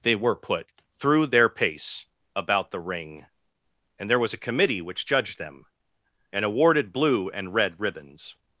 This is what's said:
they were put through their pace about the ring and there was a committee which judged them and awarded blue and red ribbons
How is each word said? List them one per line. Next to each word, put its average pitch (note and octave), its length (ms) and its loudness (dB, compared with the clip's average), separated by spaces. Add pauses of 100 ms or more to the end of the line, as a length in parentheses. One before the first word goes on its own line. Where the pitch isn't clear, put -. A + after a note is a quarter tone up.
they A#2 120 4
were G#2+ 200 2
put - 320 -4 (260)
through D3+ 340 2
their A#2+ 220 6
pace - 560 -6 (300)
about G2 360 -2
the F#2+ 80 -8
ring E2 460 -10 (760)
and G#2 100 -8
there B2 100 4
was A#2 140 0
a - 40 -8
committee B2 440 -2
which F2 240 -8
judged C3+ 320 -2
them C#2+ 280 -14 (640)
and G2+ 140 -4
awarded B2+ 480 2
blue B2 360 0
and F#2+ 240 -10
red F#2+ 260 0
ribbons D#2 560 -8 (240)